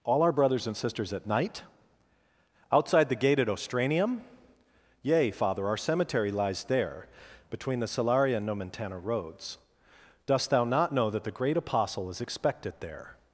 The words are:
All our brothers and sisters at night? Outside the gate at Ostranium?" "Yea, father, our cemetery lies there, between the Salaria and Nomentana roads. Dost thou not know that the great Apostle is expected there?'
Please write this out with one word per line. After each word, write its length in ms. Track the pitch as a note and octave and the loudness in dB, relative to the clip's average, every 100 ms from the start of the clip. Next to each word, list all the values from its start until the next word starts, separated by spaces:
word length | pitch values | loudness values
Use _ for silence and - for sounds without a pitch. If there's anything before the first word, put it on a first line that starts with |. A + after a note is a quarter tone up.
All 180 | - C3+ | 0 2
our 100 | E3+ | 4
brothers 360 | C#3+ C3+ B2+ A2+ | 4 2 2 -2
and 80 | |
sisters 380 | G#2+ A#2+ A2+ F#2+ | -4 -4 -2 -4
at 140 | G2 G#2 | -4 0
night? 360 | G#2+ G3 - - _ _ _ _ _ _ _ _ _ _ | 0 0 -8 -18 _ _ _ _ _ _ _ _ _ _
Outside 380 | C#3 D3 E3+ D3 | 2 4 4 4
the 60 | |
gate 240 | A#2+ C3+ C#3 | 2 4 4
at 80 | A2+ | 2
Ostranium?" 760 | F#2+ - B2 C3 D#3+ G#3+ A#3+ - - - _ _ _ _ _ | -2 -4 -2 0 2 0 -2 -10 -20 -20 _ _ _ _ _
"Yea, 300 | C3 D#3+ B2 | 0 2 2
father, 360 | - G2+ F#2+ G2 | 2 0 0 -2
our 100 | G#2+ | -2
cemetery 560 | - E3 F3 B2+ G#2 | 0 0 0 0 0
lies 320 | G2+ G2+ F#2 | 0 0 -2
there, 440 | - C3 F2+ C#2+ - - - - _ | -2 0 0 -6 -16 -20 -20 -20 _
between 300 | - - B2+ | -8 -4 -2
the 60 | A2 | -2
Salaria 520 | - A#2 B2+ C3+ A2+ | -2 2 2 2 0
and 80 | G#2+ | -2
Nomentana 500 | G2+ F#2 - G#2 F#2 | -4 -6 -8 -8 -6
roads. 560 | F#2+ A2+ E2 - - - _ _ _ - - _ - | -4 -4 -4 -12 -16 -16 _ _ _ -20 -20 _ 0
Dost 240 | C3+ - | 0 4
thou 140 | B2+ | 2
not 280 | A#2+ C3 E3+ | 4 2 2
know 180 | C#3 A2 | 2 0
that 140 | G#2+ | 0
the 80 | A2 | -6
great 240 | - C3 D#3+ | -4 -2 -2
Apostle 540 | - A#2+ G2+ - F#2 | 0 0 0 -4 -6
is 100 | F2 | -6
expected 540 | A#2+ - D3+ - G2 - | -8 -2 -2 -2 -10 -10
there?' 360 | E2+ D2+ - - _ | -12 -12 -16 -20 _